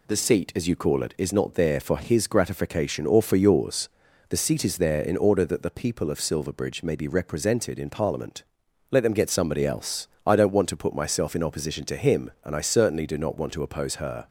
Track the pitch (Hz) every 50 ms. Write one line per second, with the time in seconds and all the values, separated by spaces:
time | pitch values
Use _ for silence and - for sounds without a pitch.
0 | _ - 107 - - - 123 95 78 - - 104 82 90 82 - - 85 71 67
1 | 62 - - - 95 85 98 104 85 - - - 87 78 73 67 - - 78 76
2 | - - 120 113 98 - - 104 87 87 98 - 87 - - 87 73 69 - -
3 | 78 65 85 110 107 - 98 95 98 101 92 69 55 50 - - - - _ _
4 | _ _ _ _ _ _ - - - - 160 151 - 101 78 - 87 78 76 76
5 | - - 90 - - 104 101 92 90 73 85 - - 87 _ - - 120 113 -
6 | 95 76 71 - - - 85 78 69 69 69 - 65 65 65 - - 82 78 73
7 | 78 71 73 90 85 - - 78 - 104 117 120 - - 64 64 71 73 - -
8 | 107 98 76 60 58 52 _ - _ _ _ _ _ _ _ _ _ _ - 135
9 | 113 113 104 104 90 - - - 87 78 73 71 71 71 62 55 - - - -
10 | - _ _ _ _ - 107 104 104 98 98 101 92 - 85 76 - - - 71
11 | 76 73 - - 82 76 - 82 82 78 - 78 73 78 73 - 71 - 73 67
12 | - 139 - 69 64 58 - _ _ - 73 76 76 - - 117 110 90 76 80
13 | 80 73 78 73 80 76 - - 78 64 65 78 71 67 - 78 71 65 - -
14 | 80 67 60 58 - _